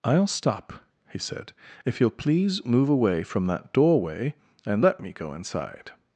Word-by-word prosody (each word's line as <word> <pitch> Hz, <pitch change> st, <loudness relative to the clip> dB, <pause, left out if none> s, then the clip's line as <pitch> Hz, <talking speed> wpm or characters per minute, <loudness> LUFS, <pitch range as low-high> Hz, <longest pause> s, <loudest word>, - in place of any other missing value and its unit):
"I'll 170 Hz, +11 st, +4 dB
stop," -, -, -2 dB, 0.4 s
he -, -, -9 dB
said, -, -, -8 dB, 0.3 s
"if -, -, -3 dB
you'll 120 Hz, -3 st, +4 dB
please 185 Hz, -, 0 dB
move 125 Hz, +3 st, +3 dB
away 110 Hz, -, +3 dB
from 95 Hz, -3 st, -2 dB
that 90 Hz, -1 st, -4 dB
doorway 140 Hz, -, +3 dB, 0.3 s
and 105 Hz, +1 st, 0 dB
let 185 Hz, -, +4 dB
me 95 Hz, -, -11 dB
go 80 Hz, -3 st, -10 dB
inside. 85 Hz, +5 st, -9 dB
125 Hz, 165 wpm, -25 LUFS, 90-155 Hz, 0.4 s, I'll